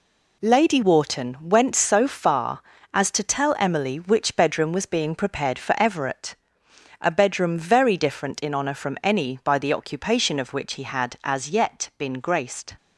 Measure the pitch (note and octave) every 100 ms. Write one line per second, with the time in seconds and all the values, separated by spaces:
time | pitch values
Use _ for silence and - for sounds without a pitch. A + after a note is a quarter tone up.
0 | _ _ _ _ G#3+ B3 E4 C4+ F#3+ D#3+
1 | D3 - B2 C3 D#3+ G#3+ C4 - - G#3
2 | C4+ - F3 C#3 A#2+ - _ - _ F#3+
3 | G3 - G3+ - D4 - F#3+ D#3+ C3+ C#3
4 | F3 A3 - - E3 D#3 D#3 D#3+ - E3+
5 | D#3 E3 G3+ - C#3+ B2+ - - A3+ F3+
6 | C3 - - - _ _ _ - _ -
7 | E3+ E3 G3+ F#3+ F3 E3+ E3 A#3+ C4 F3+
8 | D3 - C#3 - D3 C#3+ C#3 C3+ C#3+ C3+
9 | F#3+ G#3 B2+ C3 - C#3+ C#3 D3 - D3
10 | - A#3+ - D3 B2+ C#3 - - C3 C3+
11 | B2 - - C3+ C3+ G3+ G#3+ _ - _
12 | C#3 C3 E3 F3 A#2+ - - - _